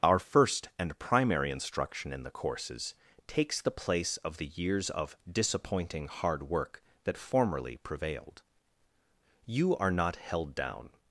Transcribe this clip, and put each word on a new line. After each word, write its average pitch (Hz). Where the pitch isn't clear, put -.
Our 90
first -
and 85
primary 95
instruction 69
in 67
the 64
courses -
takes -
the -
place -
of 82
the 80
years 92
of -
disappointing 87
hard 76
work 78
that 92
formerly 71
prevailed. 76
You 151
are 95
not 87
held 80
down. 64